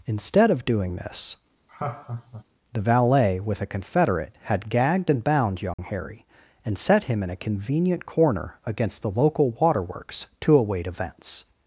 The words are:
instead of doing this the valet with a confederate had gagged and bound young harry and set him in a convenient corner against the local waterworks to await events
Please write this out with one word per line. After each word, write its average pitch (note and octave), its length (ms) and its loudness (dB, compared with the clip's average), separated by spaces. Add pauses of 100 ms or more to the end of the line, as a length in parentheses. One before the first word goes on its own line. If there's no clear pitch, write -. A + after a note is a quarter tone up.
instead F#3 420 4
of C#3 160 0
doing F#2+ 300 0
this - 400 -6 (1400)
the - 80 -2
valet A#2 600 4
with G#2 200 -4
a G2+ 60 -4
confederate G2+ 680 0 (100)
had G#2+ 260 -2
gagged D#3 420 2
and B2 140 0
bound A#2+ 360 0
young F#2 220 -6
harry G2 420 -10 (400)
and G2+ 120 -2
set G3+ 280 2
him G#2+ 180 -2
in F2+ 60 -4
a F2+ 60 -6
convenient C#3 720 -2
corner G2 600 0
against A2 360 -4
the A2 100 -4
local C3+ 400 2
waterworks A2+ 760 -2 (120)
to D#3 160 4
await G2+ 320 2
events - 580 -6 (220)